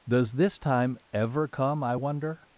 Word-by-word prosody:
Does 120 Hz, -1 st, +3 dB
this 180 Hz, +10 st, +2 dB
time 125 Hz, -3 st, +1 dB, 0.2 s
ever 115 Hz, +9 st, 0 dB
come, 140 Hz, +2 st, -1 dB
I 120 Hz, 0 st, 0 dB
wonder? 145 Hz, +5 st, -4 dB
130 Hz, 165 wpm, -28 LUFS, 125-150 Hz, 0.2 s, Does